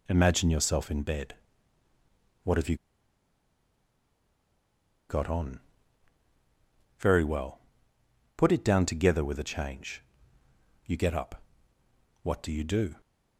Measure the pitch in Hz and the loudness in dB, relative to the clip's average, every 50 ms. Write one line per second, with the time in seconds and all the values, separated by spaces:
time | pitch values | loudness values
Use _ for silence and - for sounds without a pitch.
0 | _ - 95 90 90 90 87 - - 82 80 76 - - - 76 - - 78 73 | _ 2 4 6 6 6 4 4 2 2 2 2 0 0 0 -2 -2 -2 -6 -4
1 | 71 - 78 71 69 - - _ _ _ _ _ _ _ _ _ _ _ _ _ | -4 -4 -6 -6 -6 -10 -14 _ _ _ _ _ _ _ _ _ _ _ _ _
2 | _ _ _ _ _ _ _ _ _ 90 87 87 78 - 80 - _ _ _ _ | _ _ _ _ _ _ _ _ _ 0 0 0 2 0 -2 -4 _ _ _ _
3 | _ _ _ _ _ _ _ _ _ _ _ _ _ _ _ _ _ _ _ _ | _ _ _ _ _ _ _ _ _ _ _ _ _ _ _ _ _ _ _ _
4 | _ _ _ _ _ _ _ _ _ _ _ _ _ _ _ _ _ _ _ _ | _ _ _ _ _ _ _ _ _ _ _ _ _ _ _ _ _ _ _ _
5 | _ _ - 76 69 - 82 85 78 65 64 - _ _ _ _ _ _ _ _ | _ _ -4 -2 -2 -2 -2 -4 -4 -6 -10 -14 _ _ _ _ _ _ _ _
6 | _ _ _ _ _ _ _ _ _ _ _ _ _ _ _ _ _ _ _ _ | _ _ _ _ _ _ _ _ _ _ _ _ _ _ _ _ _ _ _ _
7 | - 101 92 87 82 73 78 71 65 67 - _ _ _ _ _ _ _ _ _ | 4 4 6 6 4 2 -2 -6 -6 -8 -12 _ _ _ _ _ _ _ _ _
8 | _ _ _ _ _ _ _ - - - 139 - - - 101 95 90 - - 78 | _ _ _ _ _ _ _ 2 2 2 2 2 2 2 4 4 2 0 0 2
9 | 82 92 82 82 73 71 69 69 76 - - 82 71 69 65 65 - - - - | 2 4 4 2 -2 -4 -6 -8 -8 -8 -6 -6 -6 -8 -8 -12 -14 -16 -16 -16
10 | _ _ _ _ - _ _ _ _ _ _ _ _ _ _ _ _ - 85 80 | _ _ _ _ -20 _ _ _ _ _ _ _ _ _ _ _ _ -6 -4 -2
11 | - 87 82 76 - - - - - _ _ _ _ _ _ _ _ _ _ _ | -2 -2 -2 -4 -6 -8 -14 -18 -18 _ _ _ _ _ _ _ _ _ _ _
12 | _ _ _ _ _ 87 71 - - 80 78 76 76 78 98 110 110 82 - - | _ _ _ _ _ -4 -4 -4 -6 -8 -6 -6 -4 -2 -2 -2 -2 -4 -8 -14
13 | _ _ _ _ _ _ _ | _ _ _ _ _ _ _